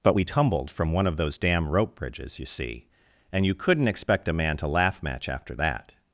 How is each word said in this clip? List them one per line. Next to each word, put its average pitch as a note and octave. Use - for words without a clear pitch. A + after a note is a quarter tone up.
But F#2+
we F#2+
tumbled F2+
from E2
one F#2+
of D#2+
those D2+
damn E2+
rope F#2+
bridges, B1
you D#2
see, A#1
and F#2+
you F#2+
couldn't D3+
expect G2+
a D#2+
man D#2+
to D#2
laugh F2
match C2+
after C2
that." C2+